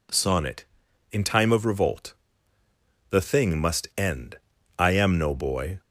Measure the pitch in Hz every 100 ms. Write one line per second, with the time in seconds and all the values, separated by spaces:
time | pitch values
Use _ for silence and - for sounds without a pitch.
0 | _ - 101 90 71 - - _ _ _
1 | _ 104 98 110 110 113 113 98 80 -
2 | - _ _ _ _ _ _ _ _ _
3 | _ 98 - 143 110 80 82 82 - -
4 | 98 67 62 - _ _ _ - 87 95
5 | 101 85 78 69 69 65 71 95 _